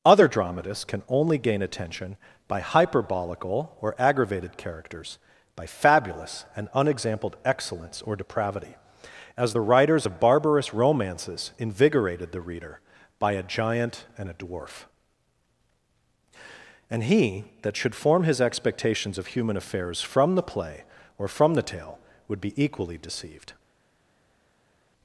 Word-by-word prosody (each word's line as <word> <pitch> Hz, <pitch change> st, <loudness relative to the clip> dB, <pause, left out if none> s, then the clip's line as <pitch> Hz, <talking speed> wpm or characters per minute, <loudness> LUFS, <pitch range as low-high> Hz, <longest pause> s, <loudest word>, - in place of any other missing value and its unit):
Other -, -, +11 dB
dramatists 90 Hz, +4 st, -4 dB
can 100 Hz, -, -7 dB
only 150 Hz, +5 st, +2 dB
gain 115 Hz, -6 st, -1 dB
attention 95 Hz, +1 st, -8 dB, 0.3 s
by -, -, -3 dB
hyperbolical 90 Hz, -, 0 dB
or 110 Hz, 0 st, -3 dB
aggravated 120 Hz, -9 st, +1 dB
characters, -, -, -12 dB, 0.4 s
by -, -, -13 dB
fabulous -, -, +2 dB
and 105 Hz, 0 st, -9 dB
unexampled 130 Hz, -6 st, 0 dB
excellence -, -, -4 dB
or 105 Hz, -, -5 dB
depravity, 100 Hz, 0 st, -6 dB, 0.6 s
as 120 Hz, -3 st, 0 dB
the 115 Hz, -, 0 dB
writers 130 Hz, +5 st, +5 dB
of 90 Hz, -7 st, -5 dB
barbarous 145 Hz, 0 st, +4 dB
romances 120 Hz, -, 0 dB
invigorated 105 Hz, -, +1 dB
the 90 Hz, -, -8 dB
reader 85 Hz, 0 st, -13 dB, 0.4 s
by 105 Hz, 0 st, +1 dB
a 95 Hz, -1 st, -3 dB
giant 115 Hz, +4 st, -3 dB
and 100 Hz, -2 st, -9 dB
a 85 Hz, -, -14 dB
dwarf; 90 Hz, -1 st, -13 dB, 2.1 s
and 115 Hz, -1 st, -3 dB
he 110 Hz, -, +3 dB, 0.2 s
that 105 Hz, -, -3 dB
should 125 Hz, -5 st, -2 dB
form 160 Hz, -, +3 dB
his 150 Hz, -5 st, +2 dB
expectations 110 Hz, -4 st, -1 dB
of 95 Hz, -, -8 dB
human 115 Hz, -5 st, -2 dB
affairs 90 Hz, -1 st, -5 dB
from 140 Hz, +8 st, +3 dB
the 180 Hz, -, +2 dB
play, -, -, -8 dB, 0.3 s
or 100 Hz, -, -5 dB
from 150 Hz, +9 st, +3 dB
the -, -, +2 dB
tale, -, -, -11 dB, 0.3 s
would 105 Hz, -2 st, -6 dB
be 100 Hz, +1 st, -6 dB
equally 135 Hz, -, -2 dB
deceived. -, -, -12 dB
110 Hz, 130 wpm, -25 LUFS, 95-130 Hz, 2.1 s, Other